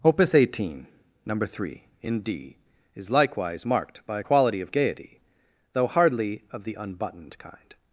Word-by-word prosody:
Opus 160 Hz, +2 st, +6 dB
eighteen, 100 Hz, -, +3 dB, 0.4 s
number 110 Hz, 0 st, -1 dB
three, -, -, -8 dB, 0.2 s
in 115 Hz, -1 st, -3 dB
D, 70 Hz, -8 st, -7 dB, 0.4 s
is 100 Hz, +2 st, -12 dB
likewise 125 Hz, -, +2 dB
marked -, -, -2 dB
by 105 Hz, -1 st, -4 dB
a 105 Hz, -, -8 dB
quality 130 Hz, -8 st, +4 dB
of 90 Hz, -, -9 dB
gaiety, 145 Hz, 0 st, -1 dB, 0.5 s
though 125 Hz, -1 st, +2 dB
hardly 120 Hz, -10 st, +2 dB
of 100 Hz, -, -11 dB
the 110 Hz, -, -6 dB
"unbuttoned" 100 Hz, -4 st, -9 dB
kind. -, -, -20 dB
110 Hz, 150 wpm, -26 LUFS, 100-135 Hz, 0.5 s, Opus